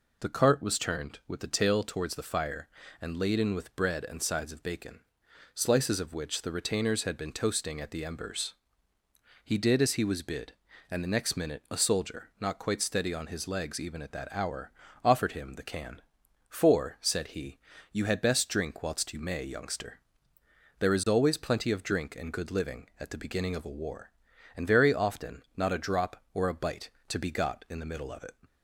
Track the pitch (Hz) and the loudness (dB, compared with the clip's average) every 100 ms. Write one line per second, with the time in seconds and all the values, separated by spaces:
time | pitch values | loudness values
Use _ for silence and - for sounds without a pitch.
0 | _ _ 98 - 135 139 123 - - 80 | _ _ -6 4 6 6 0 -2 -2 -4
1 | 71 - - 92 80 - 101 104 98 98 | -6 -12 -10 -8 -4 2 4 4 0 -4
2 | 87 - - 90 76 73 - - - - | -4 -6 -4 -2 -2 -6 -12 -20 -20 -10
3 | 85 85 95 107 107 92 - - 92 80 | -8 -2 0 2 2 0 -4 -2 0 0
4 | - 82 - 82 78 76 87 87 - - | -6 -6 -2 -2 -4 -8 -6 -6 -10 -18
5 | _ _ _ - - - - 123 131 98 | _ _ _ -20 -16 -2 6 6 6 0
6 | 85 80 76 - 90 85 - 110 110 110 | -2 -4 -4 -4 -4 -4 -2 0 2 2
7 | 95 80 78 - 110 - - 76 73 - | 0 -4 -6 0 0 0 -4 -8 -6 -6
8 | 156 - 107 - - - _ _ _ _ | -6 -6 -8 -6 -6 -8 _ _ _ _
9 | _ _ _ - - 107 117 127 135 - | _ _ _ -20 -2 2 4 6 4 4
10 | 104 90 82 73 55 - _ - _ 90 | 0 0 -2 -8 -8 -18 _ -20 _ -4
11 | 87 110 - - 80 73 _ 90 - 98 | 0 0 0 -2 -4 -6 _ -2 4 4
12 | - 80 - _ 98 - - 104 - 98 | 2 -10 -16 _ -6 -2 -2 0 0 0
13 | 90 82 80 82 - 95 80 - 85 80 | -2 -4 -6 -8 -4 -4 -4 -6 -8 -8
14 | 71 69 67 98 95 67 - _ - - | -8 -8 -8 -4 -4 -4 -10 _ -20 2
15 | 120 127 95 76 67 65 - 82 65 - | 4 6 4 -2 -10 -12 -8 -8 -8 -14
16 | _ _ _ _ _ - 165 87 67 - | _ _ _ _ _ 6 8 8 2 -4
17 | - 87 80 80 69 - - - - 104 | -2 -2 -4 -8 -10 -14 -20 -20 -8 -2
18 | 101 104 117 127 - 107 80 - 80 80 | 0 2 4 2 2 0 -2 -4 -4 -2
19 | - 76 87 82 67 - - - - - | -4 -4 -4 -4 -4 -8 -8 -8 -10 -14
20 | _ _ _ _ _ _ _ _ 98 95 | _ _ _ _ _ _ _ _ 4 4
21 | 95 113 143 - - 117 117 98 - 95 | 6 6 6 2 0 0 2 0 0 -2
22 | 73 - 82 92 82 95 90 64 - _ | -2 -8 -6 -4 -2 -2 -2 -6 -14 _
23 | - 78 80 92 92 85 - 71 78 - | -10 -8 -4 -2 -2 -2 -6 -6 -6 -8
24 | - _ _ - - - 85 120 143 - | -14 _ _ -20 -16 -6 4 6 8 6
25 | 104 - - - _ - 95 90 - 92 | 0 0 -12 -12 _ -2 0 0 0 0
26 | 90 - _ 95 92 82 85 80 - _ | 0 -6 _ 0 0 0 -4 -4 -12 _
27 | _ 90 90 80 76 - - 82 80 80 | _ -2 -2 0 0 -2 -10 -8 -6 -6
28 | 67 - - _ - _ | -8 -10 -12 _ -20 _